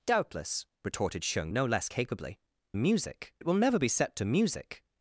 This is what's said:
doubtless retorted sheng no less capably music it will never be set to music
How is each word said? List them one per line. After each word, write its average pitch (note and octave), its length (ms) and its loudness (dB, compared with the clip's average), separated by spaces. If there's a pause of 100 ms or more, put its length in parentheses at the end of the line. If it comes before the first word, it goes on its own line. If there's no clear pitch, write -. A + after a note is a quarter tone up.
doubtless - 580 -2 (180)
retorted F#2+ 400 -2
sheng E2 300 -2
no B2+ 100 0
less A#2 260 0
capably A#2 520 -4 (380)
music C#3+ 600 0
it - 80 -14
will E3+ 80 2
never A3+ 260 4
be B2+ 80 4
set - 300 0
to G2 80 0
music E3+ 580 0 (160)